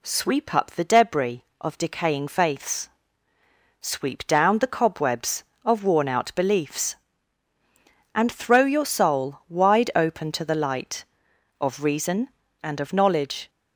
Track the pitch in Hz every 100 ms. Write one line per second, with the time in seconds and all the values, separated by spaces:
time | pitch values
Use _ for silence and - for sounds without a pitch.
0 | - - - 269 - 156 - - 170 226
1 | 226 151 123 120 _ _ 156 - 165 -
2 | 170 143 143 - 170 139 - - - _
3 | _ _ _ _ _ _ _ _ - -
4 | 143 - - 151 165 214 254 - 226 -
5 | 139 120 - - _ _ 220 226 196 160
6 | 139 127 - - 185 208 143 - - -
7 | _ _ _ _ _ _ _ _ _ _
8 | _ 214 233 - - 247 277 294 285 -
9 | 175 139 131 143 _ 170 190 220 233 -
10 | 160 - 156 - 160 156 147 131 - -
11 | - _ _ _ _ _ 139 143 151 151
12 | 175 190 262 _ _ _ 156 143 143 190
13 | 196 165 139 - - _ _